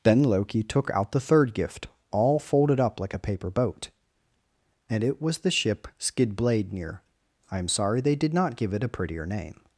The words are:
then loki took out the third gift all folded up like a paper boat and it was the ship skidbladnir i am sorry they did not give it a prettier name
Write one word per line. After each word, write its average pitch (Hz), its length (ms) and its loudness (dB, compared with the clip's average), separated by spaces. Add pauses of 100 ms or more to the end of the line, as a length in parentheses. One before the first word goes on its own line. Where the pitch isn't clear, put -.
then 113 200 6
loki 107 400 2
took - 280 -2
out 98 200 -2
the 139 80 0
third 143 340 4
gift - 340 -6 (240)
all 127 280 2
folded 143 400 2
up 120 200 -2
like 98 140 -6
a 98 60 -8
paper 95 300 -6
boat 107 400 -2 (1000)
and 110 140 0
it 123 180 -2
was 160 180 -4
the 147 120 0
ship - 360 -2 (120)
skidbladnir 101 1000 -2 (500)
i 95 80 -4
am 90 80 -4
sorry 107 340 0
they 147 140 2
did 156 180 0
not 175 240 0
give 101 160 -2
it 104 100 -2
a 123 60 -4
prettier 82 360 -6
name 87 360 -8 (160)